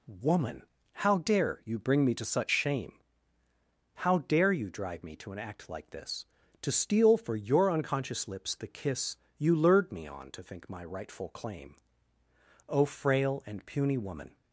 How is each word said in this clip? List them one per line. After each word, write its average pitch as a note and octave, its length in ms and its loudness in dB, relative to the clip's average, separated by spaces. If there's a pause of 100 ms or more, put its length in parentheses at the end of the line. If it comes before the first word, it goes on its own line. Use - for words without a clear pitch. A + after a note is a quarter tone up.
"Woman, A2 560 0 (300)
how G3+ 260 2
dare F3 460 2
you A2 140 -4
bring C#3 240 4
me B2 120 4
to A2+ 100 -8
such - 260 -2
shame! C#3 500 -2 (960)
How F3+ 240 2
dare E3 340 4
you A#2 160 -2
drive F2 340 -6
me D#2 140 -10
to - 160 -12
an G2 60 -8
act G#2+ 300 -12
like D#2 220 -10
this, - 340 -12 (360)
To D3 100 -2
steal A3 460 6
for A#2+ 180 -4
your C3+ 360 4
unconscious C#3 560 -2
lips - 280 -8
the - 120 -10
kiss - 500 -4 (200)
You D#3+ 180 4
lured F3 360 4
me E2 160 -10
on C#2 240 -14
to - 120 -14
think - 260 -14
my F2+ 140 -10
rightful F#2 460 -10
claim! D#2 460 -10 (920)
O C#3+ 180 4
frail C3+ 600 0
and G#2+ 200 -10
puny C#3 320 0
woman! E2+ 380 -8 (180)